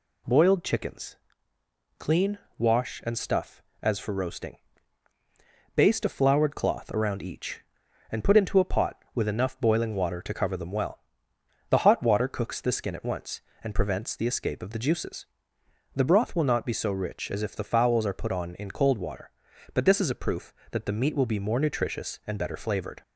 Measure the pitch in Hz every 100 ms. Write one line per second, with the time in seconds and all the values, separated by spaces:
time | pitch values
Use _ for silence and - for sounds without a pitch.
0 | _ _ - 127 180 190 - 117 69 -
1 | - - _ _ _ _ _ _ _ _
2 | - 165 196 208 _ - 117 113 123 -
3 | 120 117 - 101 - - _ _ 110 101
4 | - 95 90 - 85 - _ _ _ _
5 | _ _ _ _ _ _ _ - 175 -
6 | 202 - 135 143 151 - 95 65 - 107
7 | 107 98 92 - - - _ _ _ _
8 | _ 113 143 208 190 196 185 135 87 -
9 | _ - 104 107 131 - 113 113 113 101
10 | 87 87 - - 95 92 87 104 92 -
11 | _ _ _ _ _ _ _ 131 196 226
12 | 120 104 131 - 117 - 127 - - 87
13 | 120 98 - - _ _ 113 - 104 98
14 | 117 - 113 - 80 76 98 110 127 170
15 | - - - _ _ _ _ _ _ 131
16 | 131 190 262 175 139 120 123 110 107 95
17 | 90 - - 101 107 - 104 117 123 117
18 | 107 - 113 92 87 - 101 - 139 113
19 | 82 65 - _ _ - - - 139 196
20 | 165 123 - 87 - _ - 110 - 104
21 | 135 143 120 104 101 123 151 - 85 -
22 | - - - 104 87 80 - 101 - -
23 | _